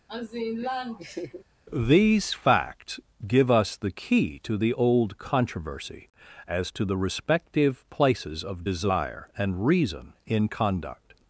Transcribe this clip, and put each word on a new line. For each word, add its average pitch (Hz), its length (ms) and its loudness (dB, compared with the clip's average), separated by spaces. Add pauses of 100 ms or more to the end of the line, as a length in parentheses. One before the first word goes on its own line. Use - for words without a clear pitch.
(1700)
These 190 600 4
facts - 680 0 (280)
give 127 240 4
us 113 260 4
the 101 140 -4
key 104 480 -2
to - 180 -4
the 110 160 2
old 120 460 2
controversy 82 920 -4 (380)
as 87 240 -4
to - 160 -4
the 95 100 0
respective 143 960 -2
places 80 520 0
of 87 220 -8
desire 87 760 -2
and 98 300 -2
reason 127 480 0 (140)
in 107 200 2
conduct. 95 680 -4 (140)